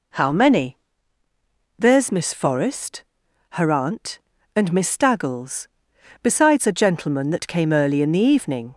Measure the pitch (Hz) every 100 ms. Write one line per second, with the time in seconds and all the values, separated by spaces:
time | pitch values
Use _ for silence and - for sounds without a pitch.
0 | _ - 139 160 277 214 127 - _ _
1 | _ _ _ _ _ _ _ _ 240 269
2 | 254 185 - - 151 127 208 - - -
3 | _ _ _ _ _ - 160 147 131 113
4 | - - _ _ _ 214 190 175 180 -
5 | 277 220 139 123 127 - - _ _ _
6 | - - 240 - 311 294 220 180 208 165
7 | 156 139 143 170 - 175 160 151 143 143
8 | 147 170 247 285 - 127 117